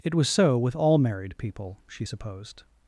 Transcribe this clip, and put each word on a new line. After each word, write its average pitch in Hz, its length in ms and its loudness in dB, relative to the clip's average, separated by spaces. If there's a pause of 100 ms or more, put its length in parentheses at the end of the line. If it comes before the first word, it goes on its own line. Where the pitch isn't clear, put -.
It 165 120 -4
was 156 120 4
so 151 300 4
with 123 180 -2
all 156 220 4
married 98 400 0
people, 98 400 -10 (100)
she - 180 -10
supposed. 101 600 -12 (240)